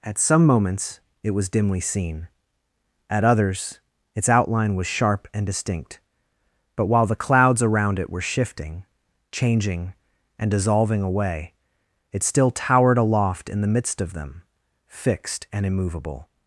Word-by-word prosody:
At 105 -2 -9
some 160 +6 +6
moments 100 -7 +1 0.2
it 105 - -2
was 100 -2 -2
dimly 100 -4 0
seen, 85 -3 -4 0.8
at 105 +1 0
others 100 -5 +1 0.3
its 110 +3 +1
outline 115 -4 +3
was 90 -1 -4
sharp 100 -1 0
and 105 -1 -4
distinct; 95 -3 -6 0.8
but - - +1
while 115 0 +4
the 110 -1 -3
clouds 130 -2 +5
around 105 -3 +1
it 95 - -6
were 90 +1 -7
shifting, 90 - -5 0.4
changing, 100 -7 -2 0.4
and 105 - -2
dissolving 105 +1 +1
away, 90 -4 -4 0.6
it 100 - -6
still 130 0 +3
towered 125 0 +4
aloft 105 -5 0
in 105 - -5
the 105 +1 0
midst 120 -2 -1
of 95 -2 -5
them, 80 +1 -13 0.4
fixed - - -4
and 100 -1 -3
immovable. 85 -6 -6
100 Hz, 140 wpm, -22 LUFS, 95-115 Hz, 0.8 s, some